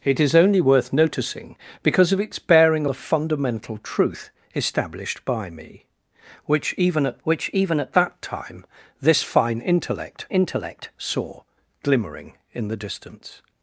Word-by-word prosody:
It 135 Hz, -2 st, +1 dB
is 150 Hz, 0 st, +3 dB
only 185 Hz, +3 st, +6 dB
worth 135 Hz, -5 st, +4 dB
noticing 160 Hz, +3 st, -1 dB, 0.3 s
because 185 Hz, -1 st, +4 dB
of 195 Hz, -, +2 dB
its 205 Hz, +1 st, -4 dB
bearing 160 Hz, -2 st, +5 dB
the 135 Hz, -, -1 dB
fundamental 135 Hz, -7 st, -2 dB
truth 105 Hz, -, -3 dB, 0.2 s
established -, -, -3 dB
by 110 Hz, -7 st, -3 dB
me, 80 Hz, -1 st, -17 dB, 0.6 s
which 150 Hz, -1 st, 0 dB
even 175 Hz, -6 st, +2 dB
at 130 Hz, -, -7 dB
which 160 Hz, -1 st, -1 dB
even 190 Hz, -6 st, +1 dB
at 140 Hz, -, -7 dB
that 180 Hz, -1 st, +2 dB
time -, -, -10 dB, 0.4 s
this 160 Hz, +1 st, +4 dB
fine 115 Hz, 0 st, +1 dB
intellect 175 Hz, +5 st, -3 dB
intellect 185 Hz, -2 st, -2 dB
saw -, -, -5 dB, 0.4 s
glimmering 135 Hz, -8 st, -2 dB, 0.2 s
in 115 Hz, -4 st, -5 dB
the 110 Hz, -, -4 dB
distance. 105 Hz, -2 st, -11 dB
150 Hz, 140 wpm, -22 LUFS, 120-170 Hz, 0.6 s, only